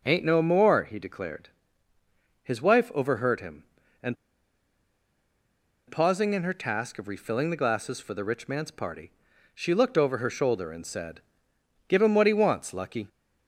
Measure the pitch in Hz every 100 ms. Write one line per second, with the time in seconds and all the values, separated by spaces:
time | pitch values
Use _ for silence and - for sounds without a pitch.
0 | 131 175 160 165 165 175 214 131 - 104
1 | 92 - 87 76 - _ _ _ _ _
2 | _ _ _ _ - 117 160 240 - 147
3 | 131 120 123 113 90 73 _ _ _ _
4 | 123 120 _ _ _ _ _ _ _ _
5 | _ _ _ _ _ _ _ _ _ -
6 | 170 185 208 202 175 180 123 107 123 -
7 | 101 98 - 113 160 165 127 110 - 127
8 | - 101 101 117 - 139 156 - 95 78
9 | 80 _ _ _ _ - - 175 254 170
10 | 139 127 120 - 135 104 82 82 80 -
11 | 82 78 _ _ _ _ _ _ _ 190
12 | 214 208 214 214 202 104 - 92 92 120
13 | 101 _ _ _